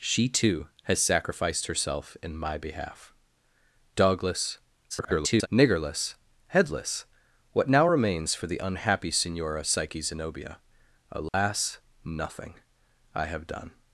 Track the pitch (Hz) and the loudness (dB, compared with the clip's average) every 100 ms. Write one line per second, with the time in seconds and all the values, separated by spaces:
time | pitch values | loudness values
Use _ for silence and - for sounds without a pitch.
0 | - - 123 - 110 80 76 _ - 95 | 0 2 2 4 2 2 -6 _ -2 2
1 | - 85 - - 85 85 - 82 - 71 | 4 2 0 -4 -2 -2 -4 -4 -2 -4
2 | - - - 80 78 76 78 80 73 - | -6 -12 -10 -6 -6 -6 -8 -8 -10 -12
3 | - _ _ _ _ _ _ _ _ - | -20 _ _ _ _ _ _ _ _ 4
4 | 95 92 92 87 - - _ _ _ - | 4 4 -2 -4 -6 -8 _ _ _ -10
5 | - 85 76 113 - 110 135 85 76 - | -2 0 2 2 4 6 6 6 0 -4
6 | - - _ _ _ 185 156 - - - | -6 -8 _ _ _ 2 2 -2 -6 -8
7 | - _ _ _ _ - 131 135 170 160 | -10 _ _ _ _ 0 6 6 6 4
8 | 107 85 82 - 85 87 95 92 110 98 | 4 2 -2 -4 -4 -4 -4 0 2 2
9 | 85 - 87 85 80 78 73 - 78 80 | 0 -2 -2 -4 -4 -4 -2 -2 -2 -6
10 | 78 80 80 69 71 - _ _ _ _ | -6 -6 -6 -8 -12 -14 _ _ _ _
11 | _ - 98 95 101 104 - - _ _ | _ -8 -2 0 0 0 -4 -6 _ _
12 | - 80 78 - 78 - _ _ _ _ | -8 -6 -6 -8 -14 -18 _ _ _ _
13 | _ - 78 80 80 - 82 _ _ | _ -4 -4 -6 -8 -12 -12 _ _